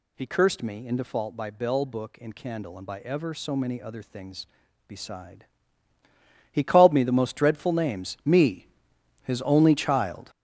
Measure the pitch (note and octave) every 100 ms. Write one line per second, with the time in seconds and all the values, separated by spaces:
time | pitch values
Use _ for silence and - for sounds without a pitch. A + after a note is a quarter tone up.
0 | _ _ C3 - F#3+ - A2+ G#2 A#2+ B2
1 | B2 B2 G#2+ A2 G#2+ G#2 A#2+ C3+ C#3 A2+
2 | G#2+ - A#2 - B2+ A2+ F#2 F2+ F#2+ G2
3 | A#2 C#3+ E3 D3+ - C#3 B2+ B2 A2+ A2+
4 | - G#2 F#2+ F2+ - _ _ _ _ G2+
5 | - F#2+ F2 F#2+ _ _ _ _ _ _
6 | _ _ _ _ _ - C#3 F3+ F3+ D3
7 | B2 B2+ B2+ - C#3+ D#3 F3+ E3 D#3+ G2
8 | F#2 - C#3+ F3+ C#3 F2+ _ _ _ _
9 | _ _ - B2 C3+ D3 D#3+ C#3+ - C3+
10 | F#2+ E2 - _